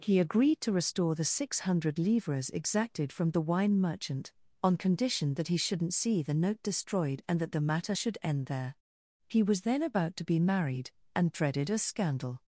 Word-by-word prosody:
He 195 -3 +4
agreed 245 - +4
to 230 - 0
restore 175 -2 +1
the 160 +1 -2
six 280 - +1
hundred 165 -5 0
livres 165 - +1
exacted 165 - -1
from 165 0 0
the 170 - +1
wine 190 +5 +2
merchant, 155 -6 -3 0.3
on 185 -1 +5
condition 180 - +1
that 165 0 -3
he 175 - +1
shouldn't 170 +1 0
see 210 -4 +2
the 150 - -4
note 190 +8 0
destroyed 175 -8 -2
and 175 -1 +1
that 165 0 -3
the 155 - -1
matter 160 +7 0
should 215 +3 -2
end 145 -5 -1
there. 130 0 -6 0.5
He 225 -2 +3
was 205 -2 +2
then 245 - 0
about 195 - -1
to 175 - -5
be 165 -1 +1
married, 165 -9 0 0.2
and 175 -3 +3
dreaded 140 0 -1
a 220 - +1
scandal. 130 - -2
175 Hz, 190 wpm, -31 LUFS, 155-205 Hz, 0.5 s, on